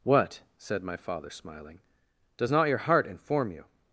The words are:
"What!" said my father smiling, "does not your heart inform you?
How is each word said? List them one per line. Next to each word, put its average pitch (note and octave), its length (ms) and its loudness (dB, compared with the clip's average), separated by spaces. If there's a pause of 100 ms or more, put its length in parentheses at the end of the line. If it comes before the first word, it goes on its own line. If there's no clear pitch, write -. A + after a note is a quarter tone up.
"What!" B2 380 4 (160)
said F#2+ 260 -4
my F2+ 120 -6
father D#2 340 -8
smiling, D#2 500 -16 (580)
"does A#2+ 140 0
not D3+ 180 4
your C3 100 2
heart D3 280 2
inform A2+ 460 -4
you? D2+ 140 -14 (260)